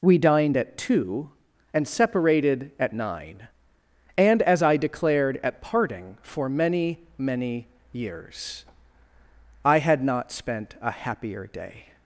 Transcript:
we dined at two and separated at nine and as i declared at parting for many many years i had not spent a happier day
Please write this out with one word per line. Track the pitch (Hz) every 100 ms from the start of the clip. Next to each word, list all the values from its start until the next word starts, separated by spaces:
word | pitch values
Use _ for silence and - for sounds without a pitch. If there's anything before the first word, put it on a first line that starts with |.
we | 180 175
dined | 156 151 151 131
at | 117 -
two | - 226 92 110 147 _ _ _ _
and | 156 143
separated | - 226 190 165 156 143 131 139 -
at | 131
nine | 107 110 85 76 98 113 _ _ _ _ _ _
and | - 202 226
as | - 175
i | 160 156
declared | 147 - 165 147 135 131
at | 127 -
parting | - 233 180 95 92 101
for | - 156 135
many | 139 170 175 170 165 - -
many | 135 123 123 120 113 _ _
years | 120 110 82 80 - - - - _ _ _ _ _ _ _ - -
i | 143 156
had | 156 147
not | 135 123 -
spent | - - 110 104 -
a | 117
happier | - 127 110 110 101 98
day | 87 92 - - _